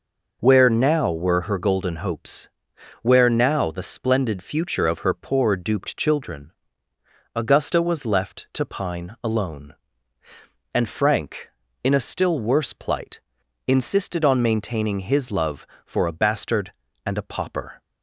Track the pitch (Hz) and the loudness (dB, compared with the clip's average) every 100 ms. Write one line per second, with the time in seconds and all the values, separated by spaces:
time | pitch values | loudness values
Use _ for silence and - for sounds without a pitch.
0 | _ _ _ _ 120 131 127 113 131 160 | _ _ _ _ 6 6 6 4 2 2
1 | 110 82 90 87 92 98 98 95 90 82 | 0 0 2 0 0 0 0 0 -2 -4
2 | 98 80 - - - _ _ _ - - | -6 -6 -6 -8 -8 _ _ _ -20 -6
3 | 117 127 123 117 127 151 117 95 - - | 4 6 6 4 2 2 -2 -2 -6 -4
4 | 127 131 123 95 - 151 170 - 82 82 | 0 2 2 -4 -4 -4 -4 0 0 0
5 | 95 87 - 135 117 95 90 107 - - | -2 -2 -2 0 2 0 -2 -4 -4 -4
6 | 151 147 90 76 73 _ _ _ _ _ | -2 -2 -4 -12 -14 _ _ _ _ _
7 | _ _ _ 123 113 143 - 170 170 165 | _ _ _ -8 2 2 4 0 0 -2
8 | 113 98 95 - - - 147 - 92 87 | 0 0 -2 -12 -14 -6 -6 -4 -4 -4
9 | 87 113 113 113 92 73 73 - _ _ | -8 -8 -4 -2 -4 -8 -14 -20 _ _
10 | _ _ - - - _ _ 120 120 - | _ _ -20 -20 -20 _ _ -2 -2 0
11 | 143 127 73 - - _ _ _ 131 139 | 0 0 -2 -14 -18 _ _ _ 0 2
12 | - - 185 156 110 143 147 - - 71 | 0 0 0 0 0 0 0 -8 -4 -4
13 | - - _ _ _ _ - 131 - 202 | -6 -18 _ _ _ _ 0 0 2 0
14 | - 170 147 131 117 110 - 117 107 98 | 0 0 2 2 2 0 -2 -2 -2 -4
15 | 92 143 127 98 80 71 - - _ 107 | -2 -2 0 -2 -2 -4 -16 -20 _ -2
16 | 85 80 107 110 - 110 95 _ _ _ | -2 0 -2 0 -2 -4 -4 _ _ _
17 | - 101 - - 82 - - - _ _ | -6 -6 -6 -8 -6 -6 -10 -18 _ _